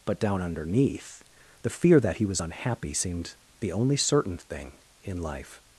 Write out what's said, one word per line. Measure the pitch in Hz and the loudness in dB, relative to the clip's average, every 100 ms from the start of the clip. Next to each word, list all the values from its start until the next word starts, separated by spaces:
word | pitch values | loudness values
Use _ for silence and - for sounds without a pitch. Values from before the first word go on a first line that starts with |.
But | - 95 | -4 -2
down | 107 98 | 0 0
underneath, | 90 80 78 107 135 - - - - - - - | -4 -6 -2 2 2 0 -12 -20 -20 -20 -20 -8
the | - | -8
fear | - 170 160 | 2 6 8
that | 101 82 | 6 4
he | |
was | 104 90 | -2 -2
unhappy | 85 - - 117 76 | -6 -4 -4 -4 -4
seemed | 73 92 87 85 - _ _ | -4 -4 -4 -8 -12 _ _
the | 101 | -4
only | 87 127 143 | 0 0 2
certain | - 147 98 85 | 2 2 0 -8
thing | - 76 69 - _ _ | -10 -14 -14 -18 _ _
in | - 90 | -10 -6
life. | 80 71 - - _ | -6 -8 -14 -20 _